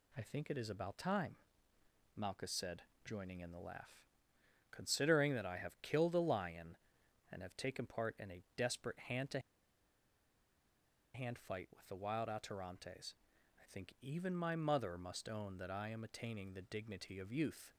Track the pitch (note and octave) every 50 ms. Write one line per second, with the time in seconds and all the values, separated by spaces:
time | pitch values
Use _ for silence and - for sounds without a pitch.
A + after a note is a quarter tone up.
0 | _ _ - B2 G#2+ - - C#3+ D3+ - D3+ C3+ A2+ G#2+ G#2 G#2 F#2+ F#2+ - -
1 | - F3 G3 G#3 D#3+ G2 - - - _ _ _ _ _ _ - _ - _ _
2 | _ _ _ - G#2+ G2+ F#2+ - - F#2 - - - F2+ F2 F2 - _ _ _
3 | - - A2+ G#2 F#2+ F#2 F#2 F2+ F2 E2+ E2+ E2+ F2+ F2+ F2+ F2 - - - -
4 | - _ _ _ _ _ _ _ _ - _ _ _ _ - - A2 - - -
5 | C3+ D#3 E3 D3 C#3+ D3 C3+ A#2 G2 F#2 F2+ F2+ - F2 - _ - - - D3
6 | E3 F3 E3 F3 E3+ D#3+ C3 G#2 F2+ F2 E2 E2 E2 E2 - - _ _ _ _
7 | _ _ _ _ _ - F2+ F2 F#2 F#2 - - - C3+ B2+ - A#2+ - - -
8 | A2+ A2+ - - A2 G2+ F2 F#2 - _ _ - A#2+ B2 - - - A#2+ - -
9 | - - B2 B2+ C3+ - - - - _ _ _ _ _ _ _ _ _ _ _
10 | _ _ _ _ _ _ _ _ _ _ _ _ _ _ _ _ _ _ _ _
11 | _ _ - A#2+ B2+ A#2+ B2 - - - G2 F#2 - - - - - - G2 F2+
12 | G2 G#2 A2 A2 A2+ A2 A2 G#2+ - - G#2+ G2 F#2 F2+ F2+ - - F2 F2+ -
13 | - - - _ - _ _ _ _ _ _ - - - - G2 F#2 - - _
14 | - C3+ D3 F3 F3+ F#3 F3+ F3 E3+ E3 E3 E3 D#3 D3+ D3 C#3 G#2+ F#2 F2 F2
15 | F2+ F2 F2 - - - G#2+ G#2+ G#2 G2 F#2+ F2+ F#2 F2+ F#2+ G2+ G#2+ A2 A2+ A2+
16 | A2 G#2+ - - - A#2 A2+ G#2 F#2+ F#2+ F#2 F#2+ F#2+ - - G#2+ G#2+ A2+ G#2 F2+
17 | - - F#2+ F#2+ F#2+ G2 A#2 D3+ D#3 A2+ - - - - -